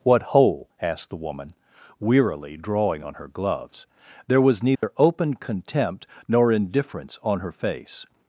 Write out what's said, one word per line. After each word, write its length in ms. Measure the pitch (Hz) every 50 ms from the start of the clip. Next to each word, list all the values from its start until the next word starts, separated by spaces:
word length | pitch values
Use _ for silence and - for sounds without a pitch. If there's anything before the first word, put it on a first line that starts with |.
| _
"What 200 | 127 123 113 -
hole?" 440 | - - 139 135 107 80 69 - _ _ _
asked 300 | 92 85 78 - - _
the 100 | 101 82
woman, 320 | 78 78 69 69 71 78 - _ _ _ _ - - - - _
wearily 560 | 107 110 123 135 127 101 78 73 73 73 76
drawing 480 | 76 85 101 104 104 107 98 82 76 78
on 120 | 73 71
her 120 | - 76 69
gloves. 580 | _ - 95 98 85 65 62 - - - - _ _ _ _ - - - - -
There 120 | 123 135
was 220 | 131 135 120 92
neither 320 | 107 127 135 - - 104 _
open 380 | - 143 170 170 - 170 151 131
contempt 720 | - - - 110 92 - - - 151 120 87 92 - - _ - - -
nor 260 | - 113 120 120 117
indifference 640 | 113 107 101 90 98 139 139 - - 85 67 - - -
on 180 | - 113 101 90
her 120 | 95 90
face. 540 | - _ - 104 82 62 - - - - - _ _ _ _